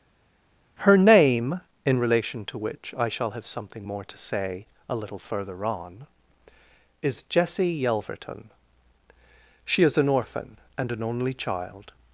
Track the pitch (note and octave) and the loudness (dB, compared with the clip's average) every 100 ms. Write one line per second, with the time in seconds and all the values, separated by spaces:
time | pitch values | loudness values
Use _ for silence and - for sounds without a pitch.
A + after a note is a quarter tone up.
0 | _ _ _ _ _ _ _ - G3+ G3 | _ _ _ _ _ _ _ 2 6 8
1 | F#3+ G#3+ C#3+ A#2+ B2 F3+ _ _ - B2+ | 10 8 8 2 -2 -6 _ _ 0 2
2 | A#2+ A#2 - A2+ G#2 A2+ G#2+ - - C3 | 4 2 0 -10 -10 -8 -8 -8 -12 -4
3 | A#2 - A#2 A2+ - - G#2 A2+ G2+ G2+ | -4 -2 -4 -4 -10 -10 -10 -12 -8 -8
4 | G2 - - G#2 F#2+ F#2 - _ - A#2+ | -10 -14 -6 -4 -4 -6 -14 _ -8 -8
5 | G#2+ G2+ - G#2 G2 F#2 G#2+ F#2+ F2 G2 | -6 -12 -6 -6 -6 -6 -6 -6 -10 -16
6 | C#3+ _ _ _ - _ _ _ _ _ | -20 _ _ _ -20 _ _ _ _ _
7 | - - - E3+ F3 - F3+ D#3+ B2 A2 | -6 -6 -2 0 0 -2 -2 0 0 -2
8 | - - - - A2 _ _ _ _ _ | -4 -12 -12 -14 -16 _ _ _ _ _
9 | _ _ _ _ _ _ - - D#3+ D3+ | _ _ _ _ _ _ -4 2 4 4
10 | C#3 C3+ A2+ - - G#2+ _ - B2 A#2 | 2 2 0 -8 -10 -18 _ -8 -6 -4
11 | A2+ A#2+ B2+ C3 - F#2 F#2 G2 G2+ _ | -4 -4 -4 -4 -6 -6 -6 -14 -20 _
12 | _ | _